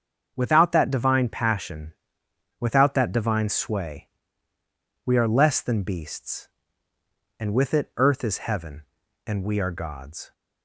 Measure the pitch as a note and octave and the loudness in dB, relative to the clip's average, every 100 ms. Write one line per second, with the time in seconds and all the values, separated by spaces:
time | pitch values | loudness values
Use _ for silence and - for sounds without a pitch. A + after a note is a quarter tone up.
0 | _ _ _ - B2 D#3 E3+ E3 A#2+ C3 | _ _ _ -6 4 4 6 4 2 2
1 | C3 C3 B2 - A#2 G#2 - D#2 D#2 _ | 2 2 0 0 0 -2 -4 -10 -12 _
2 | _ _ _ _ _ _ A#2 C3+ C#3 - | _ _ _ _ _ _ 0 2 2 2
3 | A#2 A2 A2 A2 G#2 - - G#2 E2 D2 | 0 0 0 0 0 -4 -4 -4 -4 -10
4 | _ _ _ _ _ _ _ _ _ _ | _ _ _ _ _ _ _ _ _ _
5 | - B2 A2+ A#2 D3+ - - A2 F#2+ F2+ | 0 2 4 4 4 2 -2 -2 0 -4
6 | D2+ - - - - _ _ _ _ _ | -6 -12 -12 -12 -14 _ _ _ _ _
7 | _ _ _ _ G#2+ A2 C#3 D3+ - - | _ _ _ _ -2 0 2 0 -2 2
8 | C3+ C#3 A2+ - - G2+ E2 D2 - _ | 2 2 -4 -4 -4 -4 -6 -14 -18 _
9 | _ _ - G2+ F#2+ G#2 F#2 F2 D#2+ C#2 | _ _ -6 -4 -2 0 -2 -4 -8 -8
10 | C#2 - - _ _ _ | -12 -14 -18 _ _ _